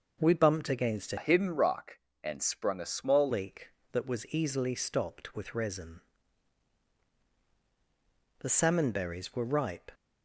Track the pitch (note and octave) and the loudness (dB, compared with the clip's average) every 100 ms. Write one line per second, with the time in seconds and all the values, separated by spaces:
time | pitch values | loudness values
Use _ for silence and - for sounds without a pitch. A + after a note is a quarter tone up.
0 | _ _ D#3+ E3+ D#3 D#3 C#3+ B2 A#2+ G#2+ | _ _ 4 6 6 4 -2 0 0 -2
1 | - - - F3+ F#3+ D#3 F#2 A#1+ - - | -4 -6 4 4 4 2 2 2 -10 -20
2 | _ _ D2+ D2 - - G#2+ F#2 E2+ - | _ _ -8 -4 -6 -2 -2 -2 -6 -6
3 | C3 C#3+ C#3 A2 F#2+ - - _ _ B2 | 2 4 4 0 -4 -12 -20 _ _ -4
4 | B2+ A#2+ - D#3+ D#3 C3+ B2+ B2 - C3+ | -2 -6 -2 -2 0 0 -2 -4 -2 -2
5 | F2 - - - - A#2 A2 F#2+ E2 E2 | -2 -8 -10 -10 -6 -4 -4 -4 -12 -16
6 | _ _ _ _ _ _ _ _ _ _ | _ _ _ _ _ _ _ _ _ _
7 | _ _ _ _ _ _ _ _ _ _ | _ _ _ _ _ _ _ _ _ _
8 | _ _ _ _ C3 - E3 F3 C#3 G2+ | _ _ _ _ -2 2 4 4 2 0
9 | F2+ F2 F#2 B2+ A#2 D3 A#2 F2 - - | -4 -6 -8 -6 -2 0 -2 -6 -14 -20
10 | _ _ | _ _